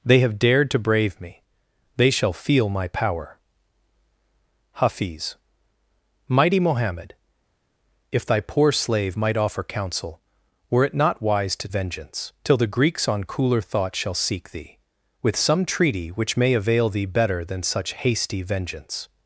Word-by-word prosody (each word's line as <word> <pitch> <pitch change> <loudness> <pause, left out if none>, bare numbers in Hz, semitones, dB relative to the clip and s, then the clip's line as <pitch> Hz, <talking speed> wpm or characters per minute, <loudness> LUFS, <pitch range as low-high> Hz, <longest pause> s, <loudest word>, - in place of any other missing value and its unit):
They 130 0 +8
have 120 -5 +1
dared 130 +4 +5
to - - +2
brave 110 -4 +1
me, 85 -1 -16 0.5
they 125 +2 +7
shall 110 -7 +1
feel 115 - +2
my 95 -2 -3
power! 90 - -4 1.4
Hafiz. 85 -6 -2 0.9
Mighty 145 +9 +4
Mohammed, 120 - -1 1.0
if - - 0
thy - - +2
poor 150 0 +3
slave 105 -7 0
might 110 0 0
offer 105 -1 -1
counsel, 95 -4 -6 0.5
were 125 +2 +4
it 140 - -4
not 145 -5 +1
wise 100 -3 +1
to - - -8
vengeance 95 -4 -6
till 145 -3 +4
the 120 - +2
Greeks 130 +10 +1
on 105 -2 -1
cooler 125 +2 0
thought 95 +1 -3
shall - - -3
seek - - -2
thee - - -14 0.4
with - - +1
some 155 +5 +3
treaty 115 - 0
which 110 +4 -2
may 125 +1 +4
avail 115 0 +2
thee 100 -1 -3
better 95 -2 0
than 90 +2 -7
such - - -2
hasty 110 -5 -1
vengeance. 95 -2 -6
110 Hz, 150 wpm, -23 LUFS, 95-125 Hz, 1.4 s, They